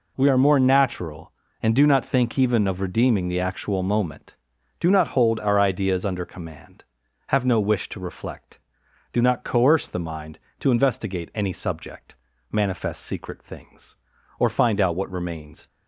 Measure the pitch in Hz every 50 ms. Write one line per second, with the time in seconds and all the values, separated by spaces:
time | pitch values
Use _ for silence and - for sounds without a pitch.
0 | _ _ _ - 131 143 135 127 131 147 147 139 131 127 135 139 139 123 - -
1 | 92 80 76 80 - - _ _ _ _ _ _ - 110 110 127 147 147 143 131
2 | - - - 127 123 120 - 135 131 123 123 113 104 98 92 90 98 92 92 110
3 | 123 131 117 98 90 90 90 90 90 92 - - - - 98 92 92 95 104 107
4 | 98 80 71 - _ - _ _ _ _ _ _ _ _ _ _ - 180 202 196
5 | 160 127 - 139 120 113 113 110 107 104 104 101 101 98 92 92 98 95 92 92
6 | 101 98 92 90 87 - - 90 82 80 78 78 - - 95 - - _ _ _
7 | _ _ _ _ _ - 135 139 127 127 120 113 104 101 107 95 - - - 101
8 | 90 87 - - - 90 73 - _ _ - _ _ _ _ _ _ _ _ _
9 | _ _ - 123 120 127 - - _ - - 120 120 139 160 - - - - -
10 | 85 80 80 76 76 78 78 - _ _ _ _ - 135 120 117 135 131 117 -
11 | - 101 95 87 85 - _ 107 101 98 92 - - 101 82 78 - 73 76 -
12 | _ - - _ _ _ _ _ _ _ - 107 104 98 92 - - 87 78 -
13 | - - 101 87 - - - _ _ - 90 71 - _ - - - - - _
14 | _ _ _ _ _ _ _ _ 123 113 - - 127 117 107 95 98 90 85 87
15 | - - 92 90 90 87 85 80 76 76 71 - - _ _ _ _